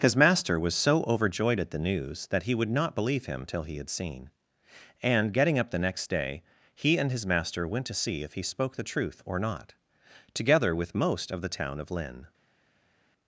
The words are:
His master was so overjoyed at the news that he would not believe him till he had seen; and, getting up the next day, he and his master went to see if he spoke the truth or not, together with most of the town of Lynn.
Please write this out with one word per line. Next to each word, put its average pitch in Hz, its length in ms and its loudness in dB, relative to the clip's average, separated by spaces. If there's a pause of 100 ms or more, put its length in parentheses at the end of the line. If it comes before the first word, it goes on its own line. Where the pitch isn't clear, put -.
His 117 160 4
master 151 420 6
was 85 140 0
so 151 300 2
overjoyed 110 560 2
at 85 100 -2
the - 80 -6
news 76 540 -2
that 92 120 0
he 120 120 0
would 110 160 0
not 147 240 -2
believe 123 320 -2
him 65 180 -6
till 85 160 -4
he 78 160 -8
had 69 140 -8
seen; 67 400 -8 (760)
and, 110 300 2
getting 139 260 4
up 117 120 -2
the 87 80 0
next 92 300 -2
day, 71 320 -2 (320)
he 160 240 2
and 143 140 0
his 113 140 -4
master 87 420 0
went 120 200 -4
to 107 60 -8
see 80 300 -4
if 73 120 -10
he 92 80 -4
spoke - 340 -4
the 113 120 -8
truth 101 360 -4
or 92 140 -2
not, 101 340 -6 (600)
together 120 400 4
with 85 220 -2
most 135 360 0
of 90 100 -4
the 90 80 -4
town 71 320 -6
of 76 100 -8
Lynn. 71 360 -6 (1000)